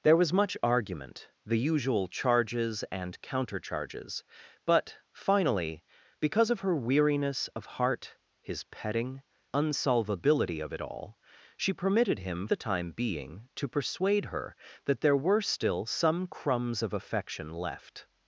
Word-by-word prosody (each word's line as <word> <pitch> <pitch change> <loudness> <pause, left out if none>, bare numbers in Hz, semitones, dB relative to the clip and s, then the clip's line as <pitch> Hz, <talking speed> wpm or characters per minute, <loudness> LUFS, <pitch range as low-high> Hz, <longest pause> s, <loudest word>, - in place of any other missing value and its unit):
There 155 +1 +9
was 175 -1 +4
much 205 +2 +3
argument, 100 - -1 0.2
the 115 +1 +2
usual 130 - +1
charges 115 0 +1
and 90 -1 -6
countercharges, 120 -7 -4 0.4
but, - - +3
finally, 95 - +1 0.4
because 215 +10 +3
of 240 - +1
her 190 -3 +2
weariness 140 +1 +2
of - - -11
heart, - - -1 0.2
his - - -6
petting, 115 +5 -4 0.3
unsolvability 125 - +2
of 75 - -7
it - - -6
all, - - -9 0.4
she 195 - +1
permitted 195 - +2
him 90 +1 -4
the - - +2
time 90 -5 -2
being 95 - -5
to 140 - -2
persuade 190 +10 +1
her - - -6 0.3
that 140 -4 +1
there 145 -2 +6
were 195 +10 +3
still 115 - 0
some 170 +6 +2
crumbs 120 -8 -1
of 110 - -2
affection 80 0 -4
left. 85 +1 -8
125 Hz, 135 wpm, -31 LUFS, 100-155 Hz, 0.4 s, There